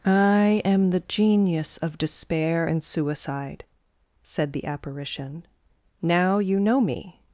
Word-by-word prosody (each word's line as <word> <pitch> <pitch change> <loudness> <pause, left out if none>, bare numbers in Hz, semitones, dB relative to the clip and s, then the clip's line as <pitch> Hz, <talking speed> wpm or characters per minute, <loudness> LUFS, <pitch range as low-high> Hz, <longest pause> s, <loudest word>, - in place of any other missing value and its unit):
'"I 205 +1 +4
am 195 -1 +3
the 185 -2 0
Genius 200 -7 +1
of 165 -2 -5
Despair 160 +1 -1
and 160 -1 -2
Suicide," 145 -3 -4 0.6
said 150 -2 -3
the 140 -1 -7
apparition. 145 +1 -8 0.6
"Now 180 +4 +3
you 195 -1 +1
know 225 +7 +3
me." 190 -5 -4
170 Hz, 125 wpm, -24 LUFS, 150-195 Hz, 0.6 s, I